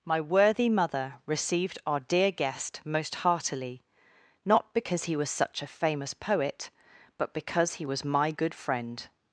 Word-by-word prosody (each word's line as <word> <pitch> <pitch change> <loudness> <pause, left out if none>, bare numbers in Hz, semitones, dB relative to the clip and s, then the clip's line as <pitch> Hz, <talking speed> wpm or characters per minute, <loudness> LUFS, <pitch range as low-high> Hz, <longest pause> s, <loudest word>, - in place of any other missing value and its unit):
My 160 -1 +1
worthy 200 +9 +5
mother 145 - +1
received 175 +4 0
our 145 -1 +1
dear 180 +8 +3
guest 135 -7 -4
most 155 0 -2
heartily, 140 -8 -1 0.6
not 215 +2 +4
because 180 -7 -1
he 165 - -2
was 150 -2 -1
such - - -1
a 145 - -8
famous 145 -1 -2
poet, - - -2 0.5
but - - -3
because 170 +2 0
he 160 - -7
was 135 -1 -3
my 145 +2 +2
good 160 +1 -2
friend. 120 -3 -5
155 Hz, 155 wpm, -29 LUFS, 140-175 Hz, 0.6 s, worthy